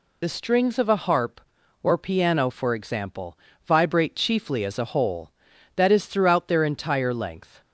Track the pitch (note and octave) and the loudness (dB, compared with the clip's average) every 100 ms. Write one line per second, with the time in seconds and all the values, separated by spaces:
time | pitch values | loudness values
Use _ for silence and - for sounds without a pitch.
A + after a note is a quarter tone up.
0 | _ _ F3 - - A#3+ B3 A#3 G#3+ G#3 | _ _ -8 -6 0 2 2 0 0 0
1 | - D3 A#2+ - _ _ _ _ - E3 | 2 0 0 -8 _ _ _ _ 0 0
2 | - F#3 F3 D#3+ B2+ - B2 A2+ - A2+ | 0 0 2 2 0 -2 -4 -4 -4 -6
3 | G2 - F2+ _ _ _ - D#3+ E3+ E3+ | -6 -8 -12 _ _ _ 2 2 4 2
4 | D#3+ - - A3 - B2+ G2+ A#2 A#2 D3+ | 0 -2 -2 -2 -2 -4 -2 -4 -4 -2
5 | A2+ F2 E2 _ _ _ _ - F#3+ G#3 | -2 -2 -10 _ _ _ _ 0 4 4
6 | - G3+ F#3 F3 - E3 D3+ D3 D#3+ C#3 | 2 0 2 2 2 0 0 -2 -4 -2
7 | B2+ A#2+ F#2+ E2 - - _ | -2 -2 -6 -10 -20 -20 _